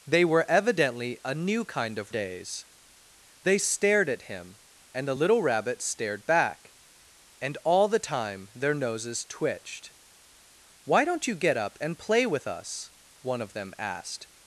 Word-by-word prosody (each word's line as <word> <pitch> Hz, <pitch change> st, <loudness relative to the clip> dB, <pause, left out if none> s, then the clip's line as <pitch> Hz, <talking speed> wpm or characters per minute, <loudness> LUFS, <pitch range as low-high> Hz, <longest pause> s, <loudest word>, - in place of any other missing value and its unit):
They 170 Hz, +5 st, +6 dB
were 165 Hz, -1 st, +4 dB
evidently 125 Hz, -, +3 dB
a 130 Hz, +1 st, -3 dB
new 200 Hz, +8 st, -1 dB
kind 115 Hz, -, -4 dB
of 105 Hz, +1 st, -9 dB
Days 95 Hz, -4 st, -6 dB, 0.8 s
They 190 Hz, +2 st, +5 dB
stared 200 Hz, 0 st, +4 dB
at -, -, -4 dB
him, 95 Hz, -1 st, -13 dB, 0.4 s
and 130 Hz, +2 st, -5 dB
the 135 Hz, -, +1 dB
little 165 Hz, -, +4 dB
Rabbit 110 Hz, +3 st, 0 dB
stared 105 Hz, 0 st, -3 dB
back. -, -, +2 dB, 0.7 s
And 135 Hz, +3 st, -4 dB
all 185 Hz, +6 st, +6 dB
the 225 Hz, +1 st, +2 dB
time 105 Hz, -, -5 dB
their 140 Hz, +4 st, +1 dB
noses 120 Hz, -4 st, -4 dB
twitched. -, -, -6 dB, 0.9 s
"Why 255 Hz, -, +5 dB
don't 345 Hz, -4 st, -1 dB
you 240 Hz, -, -1 dB
get 160 Hz, -, +2 dB
up -, -, -4 dB
and 155 Hz, +3 st, -4 dB
play 225 Hz, +3 st, +3 dB
with 235 Hz, -, -2 dB
us?" -, -, -7 dB, 0.3 s
one 125 Hz, -2 st, -4 dB
of 100 Hz, -3 st, -8 dB
them 100 Hz, -3 st, -9 dB
asked. -, -, -7 dB
140 Hz, 160 wpm, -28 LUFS, -, 0.9 s, They